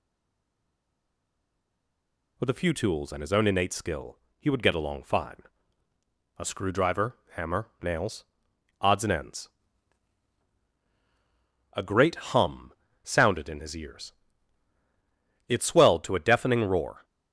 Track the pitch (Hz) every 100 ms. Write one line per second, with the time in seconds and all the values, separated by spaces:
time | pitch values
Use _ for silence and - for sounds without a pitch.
0 | _ _ _ _ _ _ _ _ _ _
1 | _ _ _ _ _ _ _ _ _ _
2 | _ _ _ _ 123 127 180 151 107 78
3 | 73 71 76 101 107 92 92 - - 73
4 | 62 - _ _ 147 135 98 82 73 71
5 | - 98 65 - - _ _ _ _ _
6 | _ _ _ - - - 95 90 90 90
7 | 117 - _ - 82 90 113 _ 87 82
8 | 101 - _ _ _ _ _ _ 98 101
9 | 107 82 65 - - _ _ _ _ _
10 | _ _ _ _ _ _ _ _ _ _
11 | _ _ _ _ _ _ _ - 98 104
12 | 156 - - 127 87 64 62 _ _ _
13 | - - 117 82 76 76 76 82 73 -
14 | - _ _ _ _ _ _ _ _ _
15 | _ _ _ _ _ 117 - 170 131 82
16 | - 92 92 117 127 120 101 90 65 -
17 | _ _ _